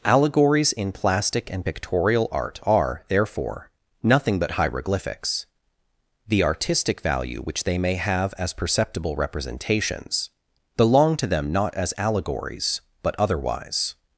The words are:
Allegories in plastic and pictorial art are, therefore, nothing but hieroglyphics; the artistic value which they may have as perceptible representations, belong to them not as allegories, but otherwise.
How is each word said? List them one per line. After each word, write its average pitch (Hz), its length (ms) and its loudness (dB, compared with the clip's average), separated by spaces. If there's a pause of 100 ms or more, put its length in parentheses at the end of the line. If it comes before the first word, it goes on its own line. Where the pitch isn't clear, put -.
Allegories 147 680 4
in 98 180 -4
plastic 101 600 0
and 92 140 -6
pictorial 95 680 0
art - 320 -4
are, 78 460 2
therefore, 80 600 -2 (320)
nothing 113 380 4
but 76 140 -2
hieroglyphics; - 920 -2 (840)
the 104 160 4
artistic 90 580 0
value 64 400 -2
which - 240 -6
they 87 120 0
may 90 180 0
have 95 420 -2
as 90 160 -4
perceptible 82 640 -2
representations, 71 1120 -4 (480)
belong 139 400 6
to 123 100 -2
them 78 240 0
not 98 240 0
as 90 220 -2
allegories, 90 840 -4 (220)
but 85 160 0
otherwise. 73 760 -2 (240)